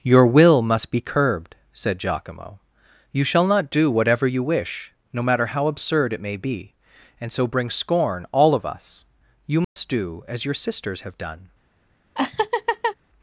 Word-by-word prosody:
"Your 130 0 +8
will 150 +2 +7
must 115 -1 0
be 120 - -1
curbed," 125 - -1 0.2
said - - -3
Giacomo. 100 - -7 0.5
"You 140 - 0
shall 170 +5 +3
not 200 -6 +1
do 150 0 +2
whatever 115 +2 +2
you 130 0 0
wish, 160 +6 -4 0.2
no 120 - -5
matter 120 -1 +1
how 140 +5 -2
absurd 150 -4 +1
it - - -7
may 100 0 -6
be, 100 -4 -8 0.5
and 115 0 -8
so 125 -1 0
bring 120 0 -3
scorn 115 - 0
all 145 +2 +5
of - - -4
us. - - -9 0.4
You 155 +2 0
must 180 - -4
do 90 -10 -5
as 120 0 -6
your 145 - -2
sisters 110 - -1
have - - -14
done." 85 +4 -12
125 Hz, 165 wpm, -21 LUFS, 115-145 Hz, 0.5 s, Your